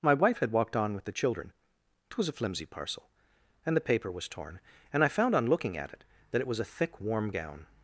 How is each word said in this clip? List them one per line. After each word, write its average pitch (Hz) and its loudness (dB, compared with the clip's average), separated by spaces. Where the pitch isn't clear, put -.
My 151 6
wife 185 4
had 117 0
walked 113 2
on 107 0
with 98 -8
the 104 -4
children. 110 -2
'Twas 202 -2
a 156 -4
flimsy 95 -4
parcel, - -10
and 160 0
the 160 4
paper 110 0
was 87 -8
torn, 82 -12
and 147 4
I 147 6
found 226 2
on 120 2
looking 120 0
at 69 -8
it - -20
that 123 2
it 131 -4
was 113 -2
a 107 -2
thick - -4
warm 107 0
gown. 78 -8